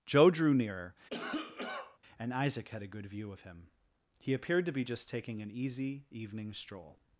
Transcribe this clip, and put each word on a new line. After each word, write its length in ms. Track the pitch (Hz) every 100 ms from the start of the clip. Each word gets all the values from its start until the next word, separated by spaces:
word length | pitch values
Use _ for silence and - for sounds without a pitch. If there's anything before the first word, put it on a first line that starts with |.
| -
Joe 240 | 143 170
drew 240 | 160 160
nearer, 400 | 135 110 92 90 - - - - - - - - 762 - _ - -
and 160 | 117
Isaac 360 | 127 139 127 101
had 120 | 110
a 60 | 101
good 180 | 104 98
view 260 | 104 104
of 80 | 95
him. 280 | 95 85 85 _ _ _ _ _
He 160 | -
appeared 320 | 131 - 175 170
to 60 |
be 140 | 135 123
just 240 | 117 -
taking 320 | 120 117 110
an 100 | 104
easy 540 | 117 131 123 135 139 139
evening 440 | 113 110 110 107
stroll. 460 | 101 - 98 78 - _